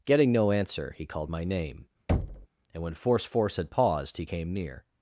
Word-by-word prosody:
Getting 140 -2 +7
no 110 -4 +5
answer 100 -2 -1
he - - -8
called 80 0 -6
my 85 0 -4
name, 85 -6 -4 0.9
and 80 - -7
when 85 -1 -5
Force 120 +8 +2
Force 110 -4 +1
had 90 -5 -3
paused - - +2
he - - -6
came 85 +1 -5
near. 85 -9 -7
95 Hz, 190 wpm, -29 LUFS, 80-110 Hz, 0.9 s, Getting